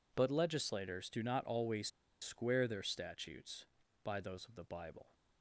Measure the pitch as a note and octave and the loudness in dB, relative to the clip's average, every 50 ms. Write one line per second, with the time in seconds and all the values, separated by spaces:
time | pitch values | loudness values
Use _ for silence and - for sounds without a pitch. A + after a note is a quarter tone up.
0 | _ _ - - C3 B2+ C#3 D#3 E3+ E3+ D#3 C#3+ - - A2+ G2 G2 F#2 F2+ F#2 | _ _ 4 4 4 6 6 4 4 4 2 0 0 0 -2 -2 -2 -2 -4 -4
1 | - - - A#2+ A2 A#2+ B2 C3+ - - A#2 A#2 A#2 A2+ A2 G#2+ G#2 - _ _ | -6 -4 -2 0 0 2 2 0 0 2 0 2 2 2 2 0 0 -4 _ _
2 | _ _ _ _ - - - - A#2 A#2+ B2+ C3 B2+ A#2 A2 G2 - - - - | _ _ _ _ -10 -10 -6 -2 2 4 6 6 4 4 2 -2 -2 -4 -2 -2
3 | F2+ F2 E2+ - - E2 C#2+ - - - - - - _ _ _ _ _ _ _ | -4 -6 -6 -8 -8 -8 -8 -10 -10 -10 -12 -12 -14 _ _ _ _ _ _ _
4 | _ G#2+ G2+ G2+ F2+ G2 F#2 F2+ - - A2+ G#2 F2 - F2 E2+ F2 D#2+ D#2 - | _ -2 -2 -2 -2 -4 -6 -6 -10 -12 -12 -14 -8 -6 -6 -6 -6 -8 -10 -12
5 | - - - _ _ _ _ _ | -16 -18 -20 _ _ _ _ _